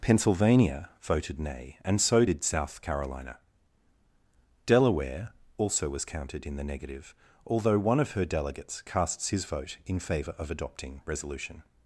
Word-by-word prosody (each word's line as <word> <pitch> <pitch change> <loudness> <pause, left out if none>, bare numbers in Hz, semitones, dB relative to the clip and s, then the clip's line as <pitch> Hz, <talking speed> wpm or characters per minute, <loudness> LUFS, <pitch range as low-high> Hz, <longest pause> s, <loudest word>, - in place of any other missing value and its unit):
Pennsylvania 110 - +5
voted - - -2
nay, 70 -1 -9
and 100 +2 +2
so 115 +3 +7
did 85 -10 +2
South - - -1
Carolina. 65 -3 -6 1.3
Delaware 120 - +4 0.2
also 100 -7 +1
was 70 0 -4
counted - - -9
in 70 - -8
the 70 - -7
negative, 70 -1 -10 0.3
although 115 -2 +3
one 115 +7 +3
of 150 - +1
her 95 - -1
delegates 75 -6 -5
casts - - -1
his - - -1
vote - - -7
in 95 -1 -2
favour 80 -4 -4
of - - -8
adopting 70 +1 -9
resolution. 70 -2 -7
80 Hz, 140 wpm, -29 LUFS, 70-105 Hz, 1.3 s, so